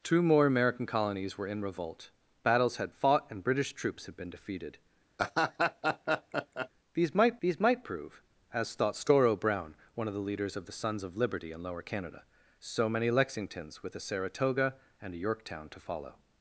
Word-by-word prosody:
Two 170 +1 +4
more 155 -3 +8
American 125 -2 +3
colonies 100 -4 -1
were 100 - -4
in 105 +2 -5
revolt. 90 -4 -7 0.3
Battles 120 +1 +4
had - - -4
fought 140 +2 +4
and 100 -4 -9
British 130 +2 +1
troops - - -5
had - - -14
been 90 - -9
defeated. 95 +1 -10 2.2
These 170 -3 +2
might 230 +4 +5
these 175 -2 +1
might 240 +4 +4
prove, - - -9 0.3
as - - -2
thought - - +1
Storrow 130 -6 +6
Brown, 95 -6 -1 0.2
one 115 -2 -3
of 105 - -4
the 100 0 -4
leaders 100 -1 -3
of 95 -3 -8
the 105 - -13
'Sons 105 -3 -3
of 95 +1 -9
Liberty' 95 -9 -1
in 80 +1 -11
Lower 90 -1 -6
Canada, - - -8 0.3
so 115 - 0
many 115 +1 +1
Lexingtons, 110 - 0
with - - -10
a - - -7
Saratoga 130 +7 0 0.3
and 95 -4 -10
a 85 - -9
Yorktown 95 -9 -5
to - - -15
follow. - - -9
110 Hz, 175 wpm, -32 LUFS, 95-135 Hz, 2.2 s, more